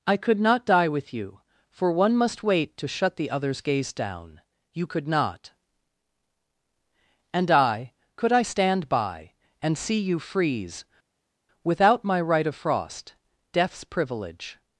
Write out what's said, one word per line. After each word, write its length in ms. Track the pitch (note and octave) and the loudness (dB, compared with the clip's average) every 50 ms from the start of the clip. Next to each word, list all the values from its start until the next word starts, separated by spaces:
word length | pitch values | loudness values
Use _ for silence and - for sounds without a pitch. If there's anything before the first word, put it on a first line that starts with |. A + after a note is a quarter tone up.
| _ | _
I 100 | - G3+ | 0 0
could 220 | G3 - A#3+ A3+ G3+ | 0 2 0 2 2
not 260 | G#3+ A3 A#3+ B3 _ | 4 2 2 2 _
die 220 | - F#3+ F3+ F3 | 4 4 4 4
with 260 | D#3+ D3 D3 - - - | 2 0 -2 -6 -6 -8
you, 280 | A#2 G2+ F#2+ - - _ _ _ _ _ _ | -8 -8 -8 -10 -20 _ _ _ _ _ _
For 220 | _ - F#3 F3+ | _ -2 0 0
one 260 | E3 E3+ G3 G#3+ A#3+ | 4 4 4 4 4
must 240 | A#3+ A#3+ A3+ - - | 2 2 0 -2 -2
wait 340 | - G#3+ F#3+ E3+ D3+ - _ | 0 2 2 2 0 -2 _
To 100 | - - | -10 -8
shut 300 | C3+ - - F#3+ F#3 _ | -8 -2 -2 -2 -2 _
the 120 | - D#3+ - | -4 -6 -4
other's 320 | C3+ C#3+ C#3 C#3 C3+ - | -4 -2 -2 -2 -4 -2
gaze 320 | _ D3 C#3 C#3 C3 - - | _ 0 0 0 -2 -4 -6
down, 480 | - A#2 G2+ F#2 F2 E2+ E2 D#2 D#2+ _ _ _ _ _ _ _ | -6 -6 -6 -6 -10 -12 -16 -20 -20 _ _ _ _ _ _ _
You 140 | E3 F3 | -8 -8
could 240 | - - E3 C#3+ D3+ | -4 -4 -6 -4 0
not. 420 | D#3+ D3+ C3 G2 E2+ - - - _ _ _ _ _ _ _ _ _ _ _ _ _ _ _ _ _ _ _ _ _ _ _ _ _ _ _ _ _ _ _ _ _ _ _ _ - | 0 0 0 0 -4 -10 -20 -20 _ _ _ _ _ _ _ _ _ _ _ _ _ _ _ _ _ _ _ _ _ _ _ _ _ _ _ _ _ _ _ _ _ _ _ _ -2
And 180 | F3 F3+ E3+ | -2 2 4
I, 400 | E3 C#3+ C3+ A#2+ A2 A2 B2+ B2 _ _ _ _ _ | 6 6 6 4 0 -4 -8 -14 _ _ _ _ _
could 160 | - - A3+ | -4 0 2
I 120 | A#3+ B3 A#3 | 2 2 2
stand 440 | - - G#3 F#3+ F#3+ F#3+ F#3+ D#3+ | 0 -2 0 2 2 0 0 0
by 460 | - C#3 B2 G#2+ G2 F2 D#2+ D#2+ - _ _ _ _ _ _ | 0 0 0 0 -2 -8 -12 -16 -20 _ _ _ _ _ _
And 160 | - D#3+ D#3+ | -2 -2 -2
see 220 | - - - A3 A3 | -2 -2 -2 -2 -2
you 200 | G3+ F#3 F3 D#3+ | 0 0 -2 -2
freeze, 680 | - - - F#3+ F3+ D#3 C3 A2+ F#2 E2+ E2 - - _ _ _ _ _ _ _ _ _ _ _ _ _ _ _ _ | -4 -4 -2 0 0 0 -2 -4 -6 -10 -12 -16 -20 _ _ _ _ _ _ _ _ _ _ _ _ _ _ _ _
Without 400 | E3+ E3+ - G3 G3+ A#3+ A#3 - | -4 2 4 6 4 4 4 0
my 160 | G3+ F#3+ F3+ | -2 0 0
right 260 | E3+ E3 E3 D#3 D#3 | 2 2 2 2 2
of 80 | D#3 C#3+ | -2 -4
frost, 600 | - - E3 C3+ G#2 E2 - - - _ - _ _ _ _ _ _ _ _ - | -4 -2 -2 -2 -2 -2 -6 -14 -18 _ -20 _ _ _ _ _ _ _ _ 0
Death's 300 | F3 F#3+ F#3 - - - | 0 0 0 -4 -14 -18
privilege? 760 | _ - F3+ D#3 B2+ B2 A2 G2 E2+ D#2+ - - - - _ _ _ _ | _ -4 -4 -4 -4 -4 -8 -8 -10 -12 -14 -16 -18 -18 _ _ _ _